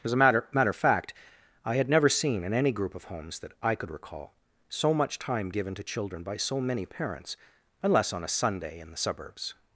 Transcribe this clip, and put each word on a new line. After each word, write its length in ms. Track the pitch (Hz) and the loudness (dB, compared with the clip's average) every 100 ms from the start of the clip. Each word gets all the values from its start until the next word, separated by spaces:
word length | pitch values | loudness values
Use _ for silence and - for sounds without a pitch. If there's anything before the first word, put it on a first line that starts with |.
As 100 | 117 | 0
a 100 | 123 | 6
matter 240 | 135 113 - | 8 6 2
matter 200 | 139 117 | 2 2
of 40 | |
fact, 380 | - 147 101 - - - - _ _ | 4 4 4 0 -18 -20 -20 _ _
I 120 | 110 | -2
had 120 | 123 127 | 0 4
never 220 | 156 143 | 4 4
seen, 340 | - 151 107 | 2 0 0
in 120 | 87 | 0
any 160 | 117 139 | 2 2
group 240 | 101 95 | 0 -4
of 80 | 87 | -6
homes 340 | - 87 78 - | -10 -10 -10 -12
that 120 | - - | -14 -4
I 140 | 113 | -2
could 160 | 113 85 | -2 -6
recall, 420 | 78 - 78 73 _ _ _ _ | -10 -10 -12 -12 _ _ _ _
so 280 | - 156 | 0 2
much 240 | 156 139 - | 4 0 -2
time 300 | - 120 95 | -4 -2 -2
given 260 | 104 95 | -4 -4
to 80 | 95 | -6
children 400 | - 117 101 87 | -6 -6 -6 -6
by 140 | 87 101 | -8 -6
so 220 | - 135 | -4 -2
many 280 | 127 123 92 | -2 -4 -6
parents, 500 | - 139 76 - - - _ _ _ | -6 -6 -6 -10 -14 -16 _ _ _
unless 280 | 196 147 104 | 4 4 4
on 120 | 92 | -4
a 100 | 82 | -2
Sunday 460 | - 117 95 80 82 | 0 0 0 -6 -10
in 100 | 80 | -12
the 120 | 80 | -4
suburbs. 520 | 110 82 76 - - - _ | -4 -4 -10 -10 -12 -12 _